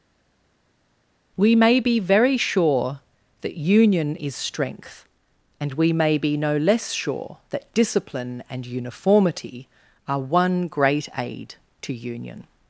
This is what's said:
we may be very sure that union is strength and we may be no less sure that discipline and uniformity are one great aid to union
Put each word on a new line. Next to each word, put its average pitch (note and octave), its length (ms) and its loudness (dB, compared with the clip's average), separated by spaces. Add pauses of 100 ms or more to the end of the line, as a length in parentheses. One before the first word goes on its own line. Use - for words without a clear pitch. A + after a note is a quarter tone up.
(1400)
we A3+ 200 4
may A#3 240 4
be A#3 180 0
very G#3+ 380 2
sure C#3 640 0 (400)
that - 160 -6
union F3 580 4
is C#3+ 220 -8
strength - 720 -8 (520)
and C#3+ 140 -6
we E3 180 2
may D#3 260 2
be D3 180 0
no D3+ 200 0
less F#3+ 340 0
sure - 480 -6 (120)
that - 220 -8
discipline B2 760 -2
and B2+ 160 -8
uniformity B2 1000 0 (400)
are C#3 100 -2
one F3+ 480 0
great C#3+ 500 0
aid B2 380 -8 (280)
to C#3 100 -8
union A#2+ 560 -10 (220)